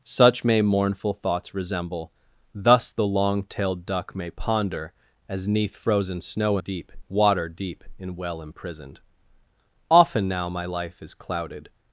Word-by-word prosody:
Such 125 0 +6
may 115 -2 +4
mournful 100 0 +1
thoughts 90 -3 -4
resemble, 90 -3 -5 0.4
Thus 120 +4 +5
the 110 - 0
long 100 0 +1
tailed 95 -3 -4
duck 95 0 -4
may 85 -3 -6
ponder, 100 -8 -3 0.4
As 95 0 -5
'neath 105 -1 0
frozen 95 -5 -1
snow 105 +1 0
deep, 95 -2 -7 0.2
Water 100 -4 +3
deep 90 +1 -8 0.2
in 90 -1 -8
well 85 -2 -6
imprisoned. 75 -2 -12 0.9
"Often 165 - +7
now 90 -2 -2
my 90 0 -5
life 85 -1 -6
is - - -13
clouded. 85 -3 -7
95 Hz, 140 wpm, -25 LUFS, 90-105 Hz, 0.9 s, Often